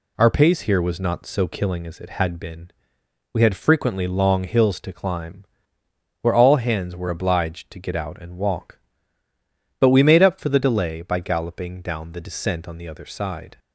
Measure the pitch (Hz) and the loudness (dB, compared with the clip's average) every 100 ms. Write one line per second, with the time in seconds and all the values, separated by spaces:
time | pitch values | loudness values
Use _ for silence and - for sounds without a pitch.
0 | _ - 117 - 156 180 - 95 87 82 | _ 2 2 6 4 2 0 0 0 -2
1 | 92 87 - - 90 - 98 87 85 - | -2 -4 -4 -2 -2 -2 -4 -4 -8 -12
2 | - - 92 85 85 82 85 _ _ _ | -14 -2 -2 -2 -10 -12 -18 _ _ _
3 | _ _ _ 110 113 98 - 156 127 95 | _ _ _ 2 2 4 2 2 2 -2
4 | 90 92 98 92 90 117 110 92 - - | -2 2 2 2 0 2 2 0 -10 -8
5 | 95 87 82 90 104 _ _ _ _ _ | -6 -6 -8 -16 -20 _ _ _ _ _
6 | _ _ 117 107 123 143 117 107 90 87 | _ _ 0 4 6 4 2 -2 -4 -6
7 | 90 85 92 90 82 80 - 92 90 85 | -6 -2 0 0 -2 -8 -18 -10 -6 -6
8 | 78 - 87 87 101 90 - _ _ _ | -6 -10 -14 -6 -4 -4 -10 _ _ _
9 | _ _ _ _ _ _ _ _ 131 131 | _ _ _ _ _ _ _ _ 4 6
10 | 143 165 185 - 147 135 135 110 87 80 | 6 6 6 2 -2 0 2 0 -2 -6
11 | 85 92 87 82 85 - 90 90 90 80 | -4 -6 -2 -4 -4 -8 -10 -8 -8 -8
12 | 82 87 87 - 110 85 80 82 85 76 | -8 -12 -12 -8 -6 -6 -8 -12 -12 -14
13 | 87 - 98 85 80 - _ | -16 -8 -8 -8 -14 -20 _